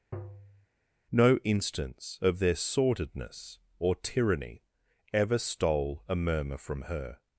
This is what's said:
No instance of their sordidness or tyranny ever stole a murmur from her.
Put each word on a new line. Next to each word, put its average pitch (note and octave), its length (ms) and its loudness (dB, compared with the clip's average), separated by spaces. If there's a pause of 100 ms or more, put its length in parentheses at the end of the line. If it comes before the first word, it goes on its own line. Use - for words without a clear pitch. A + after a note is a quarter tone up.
(1120)
No A#2+ 320 6
instance - 800 -4
of F#2 160 2
their F2+ 160 4
sordidness E2 1040 -2 (220)
or F2+ 160 2
tyranny D2+ 680 -2 (500)
ever G#2+ 280 2
stole D2 680 0
a F#2 80 0
murmur D#2+ 420 0
from C#2 260 -8
her. C2+ 360 -8 (180)